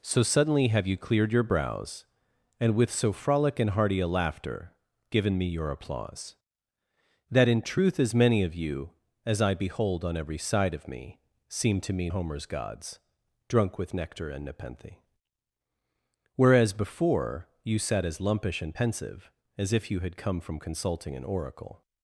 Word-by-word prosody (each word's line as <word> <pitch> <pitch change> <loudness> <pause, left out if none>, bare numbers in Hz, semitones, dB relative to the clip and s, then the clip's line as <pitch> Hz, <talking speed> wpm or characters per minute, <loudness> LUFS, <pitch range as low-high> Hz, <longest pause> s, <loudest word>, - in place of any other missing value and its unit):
So 125 - +3
suddenly 145 +2 +4
have 105 -3 +2
you 95 0 0
cleared 110 +2 +1
your 120 0 +5
brows, 75 - -3 0.5
and 115 -2 +3
with 120 0 +4
so 110 -4 +1
frolic 145 +5 +1
and 110 -3 +2
hearty 100 -2 +2
a 90 - +1
laughter 85 -2 -3 0.4
given 105 -3 +2
me 90 - 0
your 85 -3 -3
applause, 70 - -9 0.9
that 125 -1 +7
in 115 -1 +4
truth 185 - +1
as 120 -4 +2
many 120 -4 +6
of 85 -2 -4
you 80 -1 -6 0.3
as 110 -1 0
I 100 -3 +4
behold 95 -1 -2
on 85 -2 -3
every 80 -1 -6
side 100 -5 +1
of 75 - -10
me 65 0 -13 0.3
seem 100 -5 0
to 100 - -4
me 90 -2 -3
Homer's 85 -5 -5
gods - - -8 0.5
drunk 110 -3 +2
with 95 -2 -6
nectar 85 -3 -6
and 70 +1 -10
nepenthe; - - -14 1.4
whereas 125 -5 +7
before, 105 - -1 0.2
you 110 -1 0
sat 105 -3 0
as 80 -2 -6
lumpish 100 -3 -1
and 80 -1 -7
pensive 115 +5 -4 0.3
as 100 +2 -2
if 115 -1 0
you 95 - -1
had 90 -1 -6
come 90 0 -3
from 80 -2 -9
consulting 80 -1 -5
an 65 - -10
oracle. - - -8
95 Hz, 165 wpm, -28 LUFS, 85-115 Hz, 1.4 s, that